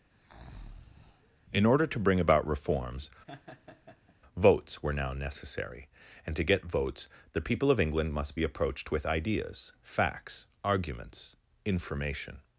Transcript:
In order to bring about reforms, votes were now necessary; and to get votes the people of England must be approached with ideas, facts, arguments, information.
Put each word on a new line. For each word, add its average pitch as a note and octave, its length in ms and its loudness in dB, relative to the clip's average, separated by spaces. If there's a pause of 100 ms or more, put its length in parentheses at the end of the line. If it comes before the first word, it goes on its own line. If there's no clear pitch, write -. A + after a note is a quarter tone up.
(1500)
In G2+ 120 4
order C#3+ 220 6
to - 120 -6
bring F#2 220 4
about D#2 260 4
reforms, C#2 640 -2 (1300)
votes F#2 440 6
were D2 120 0
now C2+ 200 -2
necessary; C2+ 760 -8 (360)
and D#2+ 100 -4
to F2 100 0
get F#2 200 4
votes C#2 440 -2 (240)
the F#2+ 80 0
people A#2+ 300 2
of A#2+ 80 6
England D#2+ 340 2
must D2 240 -4
be D#2+ 80 0
approached - 480 -2
with D#2 160 -2
ideas, E2 680 -4 (100)
facts, - 640 -4 (160)
arguments, E2 760 -4 (280)
information. D2 760 -4 (180)